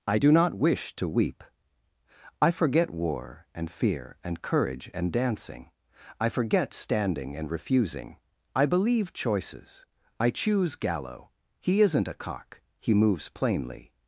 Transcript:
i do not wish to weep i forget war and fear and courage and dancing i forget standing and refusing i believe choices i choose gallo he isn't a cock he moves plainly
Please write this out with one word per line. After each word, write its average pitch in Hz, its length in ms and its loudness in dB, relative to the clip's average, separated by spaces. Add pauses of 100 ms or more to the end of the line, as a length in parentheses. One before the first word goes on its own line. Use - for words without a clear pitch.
i 107 100 2
do 139 160 6
not 165 220 6
wish - 420 0
to - 140 -2
weep 82 340 0 (960)
i 160 100 6
forget 160 400 0
war 78 640 -4
and 82 160 -4
fear 73 540 -2
and 87 180 -6
courage 67 520 -2
and 87 180 -2
dancing 113 600 -4 (500)
i 117 80 2
forget 127 440 0
standing 82 640 -2
and 76 160 -6
refusing 80 680 -2 (380)
i 135 100 4
believe 196 480 0
choices - 720 -4 (340)
i 120 120 2
choose 190 440 0
gallo 71 560 -6 (280)
he 196 220 2
isn't 156 260 4
a 85 60 -6
cock - 480 -10 (180)
he - 140 0
moves 104 360 4
plainly 65 600 -4 (160)